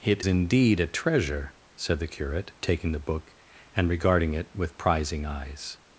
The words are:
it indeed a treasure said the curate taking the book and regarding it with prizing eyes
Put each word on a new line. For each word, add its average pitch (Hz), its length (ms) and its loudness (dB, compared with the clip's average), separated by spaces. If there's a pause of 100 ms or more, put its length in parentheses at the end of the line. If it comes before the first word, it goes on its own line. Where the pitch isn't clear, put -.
it 101 220 2
indeed 95 540 4
a 82 80 2
treasure 73 640 -2 (220)
said 80 260 -2
the 82 80 -4
curate 78 540 -6
taking 85 320 -2
the 76 120 -8
book 80 280 -6 (420)
and 87 140 2
regarding 85 440 4
it 78 220 -6
with 90 220 -4
prizing 78 480 0
eyes 69 540 -10 (200)